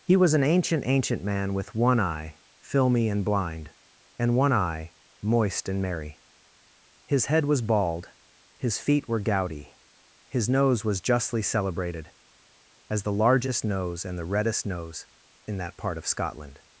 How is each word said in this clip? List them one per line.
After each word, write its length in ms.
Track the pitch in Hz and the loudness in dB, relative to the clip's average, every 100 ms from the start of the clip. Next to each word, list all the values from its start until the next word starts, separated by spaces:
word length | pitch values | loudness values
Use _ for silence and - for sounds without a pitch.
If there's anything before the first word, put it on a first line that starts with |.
He 140 | - 185 | 4 4
was 160 | 180 | 6
an 100 | 147 | 6
ancient 400 | 139 175 - 165 - | 4 4 2 -2 2
ancient 360 | 135 - 101 | 0 2 -2
man 300 | 95 101 98 | 0 -2 0
with 220 | 98 95 | -2 -4
one 240 | 110 120 123 | 0 2 4
eye 400 | 90 78 78 - _ _ | 2 -2 -8 -14 _ _
filmy 500 | - 139 127 120 113 | -4 0 2 2 2
and 160 | 104 | 0
blind, 460 | 98 104 87 80 76 _ _ _ _ - | 0 0 0 -6 -12 _ _ _ _ -2
and 200 | 120 120 | 0 2
one 160 | 139 | 4
eye 400 | 117 87 80 80 _ _ _ | 2 0 -4 -10 _ _ _
moist 460 | 104 117 104 - - | 0 2 2 -2 -4
and 140 | 98 | -2
merry. 400 | 95 85 76 - _ _ _ _ _ _ _ _ | -2 -4 -6 -12 _ _ _ _ _ _ _ _
His 200 | - 139 - | -2 -2 2
head 180 | 156 | 0
was 160 | 143 143 | 2 0
bald; 480 | 113 107 90 82 - - _ _ _ _ | 2 2 2 -4 -8 -20 _ _ _ _
his 220 | 123 - | -4 -2
feet 280 | - 147 127 | 0 0 0
were 120 | 113 | -2
gouty; 580 | 101 98 92 76 73 - _ _ _ _ _ | 0 0 -2 -6 -12 -20 _ _ _ _ _
his 220 | 127 107 | -2 0
nose 340 | 135 139 120 | 2 2 2
was 180 | 110 98 | 0 -2
justly 420 | - 120 - 117 | 0 0 0 -4
celebrated 680 | 104 113 98 87 90 82 76 _ _ _ _ _ _ _ _ | -2 -2 -2 -2 -4 -6 -12 _ _ _ _ _ _ _ _
as 140 | 107 | -4
the 100 | 101 | -2
largest 500 | 101 113 127 127 120 | 2 4 4 0 -2
nose 400 | 110 95 90 85 | -2 -2 -2 -4
and 140 | 92 90 | -6 -6
the 80 | |
reddest 400 | 85 104 110 107 | -2 0 0 -2
nose 400 | 101 90 82 82 - _ _ _ | -4 -4 -6 -12 -16 _ _ _
in 120 | - 98 | -8 -6
that 200 | 87 - | -6 -6
part 220 | 101 82 | -6 -4
of 80 | - | -6
Scotland. 540 | - 85 60 73 69 _ _ | -4 -4 -6 -14 -16 _ _